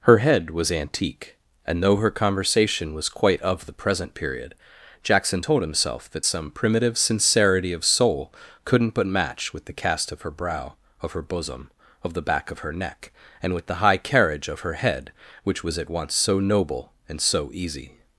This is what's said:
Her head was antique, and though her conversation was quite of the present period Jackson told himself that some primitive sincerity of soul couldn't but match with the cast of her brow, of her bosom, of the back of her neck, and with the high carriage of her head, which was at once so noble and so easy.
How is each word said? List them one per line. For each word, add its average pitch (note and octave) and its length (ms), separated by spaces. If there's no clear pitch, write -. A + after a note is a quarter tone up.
Her A#2 120
head G#2+ 320
was E2 220
antique, - 640
and E2+ 200
though G2+ 140
her G#2+ 120
conversation G2 880
was - 120
quite - 340
of F#2 260
the - 60
present F2 420
period C2 400
Jackson G2 400
told C#3+ 200
himself D2+ 500
that - 160
some D#2 260
primitive A#2 480
sincerity F#2+ 760
of E2 120
soul D#2 460
couldn't A#2 280
but G2+ 140
match F#2+ 480
with G2+ 100
the - 100
cast - 380
of E2 100
her E2 80
brow, D2+ 440
of E2 120
her E2 100
bosom, C#2+ 480
of E2+ 100
the E2 100
back D2+ 280
of D#2+ 100
her D#2 140
neck, F2 400
and F2+ 120
with E2+ 140
the F2+ 140
high G2 160
carriage F2 520
of D2+ 120
her E2 140
head, D#2 360
which - 220
was E2 140
at D#2+ 100
once E2 260
so G2 260
noble F#2+ 500
and D2+ 120
so C#2+ 320
easy. D2 400